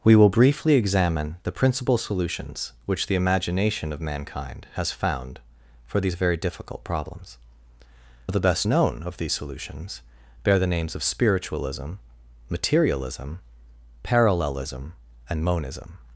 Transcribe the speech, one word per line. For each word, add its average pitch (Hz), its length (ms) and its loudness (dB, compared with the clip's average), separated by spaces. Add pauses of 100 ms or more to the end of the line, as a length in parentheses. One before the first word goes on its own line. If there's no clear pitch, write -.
We 110 120 10
will 107 140 10
briefly 135 440 4
examine 87 680 2
the 92 80 -4
principal 127 440 2
solutions 87 760 -4 (140)
which 95 180 -2
the - 80 -2
imagination 92 800 0
of 76 80 -8
mankind 71 720 -8
has - 180 -4
found 65 480 -4 (460)
for - 160 -2
these 92 140 0
very 87 220 0
difficult - 460 -8
problems. - 540 -8 (880)
Of 95 80 -6
the 101 60 2
best 90 280 2
known 101 400 2
of 87 120 -8
these 80 160 -4
solutions 76 680 -10 (440)
bear 98 120 6
the 92 140 2
names 82 240 -2
of - 80 -6
spiritualism, 73 920 -2 (540)
materialism, 73 920 -2 (640)
parallelism, 76 920 0 (360)
and 80 140 -2
monism. 82 540 -2 (200)